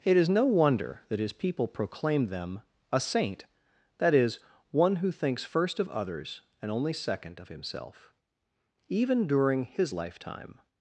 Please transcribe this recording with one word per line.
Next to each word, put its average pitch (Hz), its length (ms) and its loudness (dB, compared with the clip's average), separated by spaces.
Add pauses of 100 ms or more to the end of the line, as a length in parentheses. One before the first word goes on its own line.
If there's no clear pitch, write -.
It 185 140 6
is 170 120 6
no 208 160 4
wonder 151 640 4
that 107 100 -2
his 107 140 -2
people 175 340 -2
proclaimed 135 640 -2
them 92 320 -6 (300)
a 131 80 2
saint, 120 460 -4 (540)
that 170 140 4
is 123 260 4 (320)
"one 175 260 2
who 185 140 -2
thinks 131 320 -4
first - 380 -4
of 143 120 -4
others 90 500 -8 (220)
and 107 80 -6
only 135 220 -2
second 95 460 -8
of 92 100 -18
himself," - 640 -14 (760)
even 240 380 2
during 135 380 2
his 147 280 -2
lifetime. - 680 -10 (220)